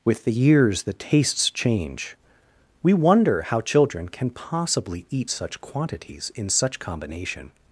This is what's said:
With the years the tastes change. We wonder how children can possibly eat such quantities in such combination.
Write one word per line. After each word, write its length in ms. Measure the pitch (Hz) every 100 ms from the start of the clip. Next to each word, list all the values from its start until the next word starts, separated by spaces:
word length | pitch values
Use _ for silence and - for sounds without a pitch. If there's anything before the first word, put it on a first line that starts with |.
With 220 | - 110
the 60 | -
years 520 | 113 135 151 120 92
the 120 | -
tastes 560 | 92 - 151 135 - -
change. 680 | - 123 110 76 65 - - _ _ _ _ _ _
We 120 | 170
wonder 480 | 196 156 214 196 90
how 180 | - 113
children 480 | - 147 143 85 87
can 220 | - 127
possibly 760 | - - 165 170 - 104 87 -
eat 200 | 139 117
such 320 | - 87 -
quantities 680 | - - 156 82 - - - -
in 140 | 98
such 280 | - 131 -
combination. 720 | - 82 73 85 92 - 65 _ _